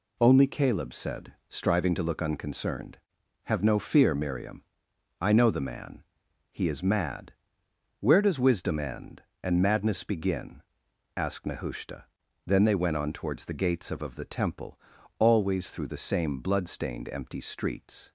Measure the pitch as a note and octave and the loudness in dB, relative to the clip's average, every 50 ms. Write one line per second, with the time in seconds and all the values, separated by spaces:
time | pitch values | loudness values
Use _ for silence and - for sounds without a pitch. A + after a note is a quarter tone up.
0 | _ _ _ _ A#2+ B2 C3 C3 C#3 C3+ - - C#3+ A2+ G2 E2+ C#2 B1 - - | _ _ _ _ 6 8 8 8 6 4 2 0 0 0 2 0 -4 -6 -8 -8
1 | - D2 A#1+ G#1+ - - - _ _ _ - - - - F2 F2 E2 F2+ F2 E2+ | -6 -6 -6 -6 -10 -16 -20 _ _ _ -14 -2 0 2 2 4 4 2 2 2
2 | E2+ E2 D#2 - E2 D#2 D2+ - - D2 C#2 - - F#2+ C#2 B1+ G#1 G#1 - - | 0 -2 -2 -2 -2 -2 -2 -4 -4 -8 -6 -4 -4 -4 -4 -4 -8 -12 -16 -20
3 | _ _ _ _ _ _ _ _ _ - A2+ F#2 F2+ A2 G#2+ G#2 - - - D3+ | _ _ _ _ _ _ _ _ _ -2 0 2 2 2 2 2 -2 2 4 4
4 | C3 F#2 D2 C#2+ D2+ C#2+ C2 B1 G#1+ G#1+ G1+ - _ _ _ _ _ _ _ _ | 4 6 4 0 -2 -4 -4 -8 -10 -12 -14 -16 _ _ _ _ _ _ _ _
5 | _ _ _ _ F2 G2+ G#2+ A2+ B2 A2+ D#2 D#2 C#2 B1+ A#1+ A1 G1+ G1+ G1+ - | _ _ _ _ 2 4 6 6 6 4 2 0 -4 -4 -6 -10 -12 -14 -16 -18
6 | - _ _ _ _ _ _ _ _ _ _ - F#2 D#2+ D2 C#2 F2 F#2+ G#2+ G#2 | -20 _ _ _ _ _ _ _ _ _ _ -2 -2 -2 -2 0 0 0 2 2
7 | E2+ C#2+ A1 G1+ - - _ _ _ _ _ _ _ _ _ _ _ _ _ _ | 0 -2 -6 -10 -14 -18 _ _ _ _ _ _ _ _ _ _ _ _ _ _
8 | - A2 D#3 G3 G3+ G#3 D#3+ B2+ B2 C3 A#2+ F#2 - F#2 D#2+ D2+ D2 C2+ A#1+ G#1 | 4 4 4 6 4 2 0 4 4 4 4 4 0 -2 -2 0 -2 -4 -6 -8
9 | G1+ G1+ - - _ _ _ _ - F2+ F2 F2+ F#2 G2 G#2+ G#2+ G2 A2 G2 - | -12 -16 -16 -20 _ _ _ _ -2 0 2 4 4 4 2 2 0 0 -2 -2
10 | - - G2+ D#2+ D#2+ F#2 E2 B1+ G#1 - - C2+ _ _ _ _ _ _ _ _ | -4 -6 -6 -2 0 0 0 -2 -4 -10 -16 -18 _ _ _ _ _ _ _ _
11 | _ _ _ - D#2+ D2+ - - - D#2 C#2+ C2 F2+ D#2 C2 - - - - - | _ _ _ -4 -4 -4 -4 -6 -6 -6 -6 -4 -6 -6 -6 -8 -12 -12 -14 -16
12 | - _ _ _ _ _ _ _ _ - G2 F#2+ G#2 A2 G#2 F2 F2 F2 D#2 D2+ | -16 _ _ _ _ _ _ _ _ 2 4 4 6 4 4 2 2 0 0 0
13 | D2 D2 D2 - - D#2 C#2+ - - - E2 C#2+ F#2 F2+ F2 - - - - C#2+ | -2 -2 -4 -4 -6 -6 -6 -6 -6 -8 -4 -2 0 -2 -2 -2 -4 -8 -6 -6
14 | D#2 C#2 C2 - D2 _ - - A2 F2 - - A#1 G#1 - _ _ _ - - | -6 -8 -8 -10 -10 _ -4 -2 -2 -4 -4 -6 -12 -12 -12 _ _ _ -20 -20
15 | - - _ _ A2 A#2 A#2 A2 G2 G2 F#2+ F#2 F2+ - - - D#2 - D2+ D2 | -20 -20 _ _ 4 4 4 4 2 0 -2 -2 -4 -6 -6 -6 -6 -6 -6 -8
16 | - - G2+ F2+ E2+ D2+ C#2 C2 B1+ F#2 G2 G2+ F2+ E2 - - - C2+ A#1+ A#1 | -4 -2 0 0 0 0 -2 -2 -2 0 0 0 0 -4 -6 -6 -6 -6 -4 -6
17 | A#1+ G#1 - C#2+ C2 _ - C#2 - - - - - E2+ A#1 G1+ _ - - - | -8 -8 -8 -8 -8 _ -10 -10 -8 -10 -8 -4 -4 -4 -4 -6 _ -18 -18 -18
18 | - - | -18 -20